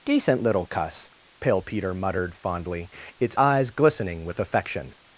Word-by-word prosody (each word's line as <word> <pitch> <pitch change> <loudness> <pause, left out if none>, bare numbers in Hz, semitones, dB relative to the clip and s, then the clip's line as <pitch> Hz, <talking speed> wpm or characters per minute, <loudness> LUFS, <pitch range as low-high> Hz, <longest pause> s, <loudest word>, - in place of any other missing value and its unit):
Decent 275 - +4
little 110 -6 +2
cuss!" - - -4 0.3
Pale 95 - +2
Peter 95 -1 -4
muttered, 90 -1 -3
fondly, 85 -2 -5 0.3
its 120 - 0
eyes 135 -2 +5
glistening 95 - +2
with 85 - -8
affection. - - -2
95 Hz, 140 wpm, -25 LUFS, 90-130 Hz, 0.3 s, eyes